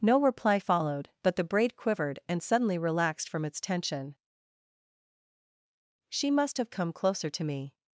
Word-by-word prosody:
No 240 +5 +7
reply 235 -7 +4
followed, 160 -7 0
but 185 -1 +3
the 180 - +1
braid 210 +8 +2
quivered 155 - -2
and 175 -1 -1
suddenly 230 -3 +2
relaxed 165 -2 0
from 160 -2 -3
its 150 - -5
tension. 150 -7 -3 2.0
She 285 - 0
must 285 -1 +2
have 240 -2 -2
come 175 -3 -3
closer 190 -3 0
to 160 +3 -4
me. 140 -2 -6
175 Hz, 150 wpm, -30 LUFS, 155-215 Hz, 2.0 s, No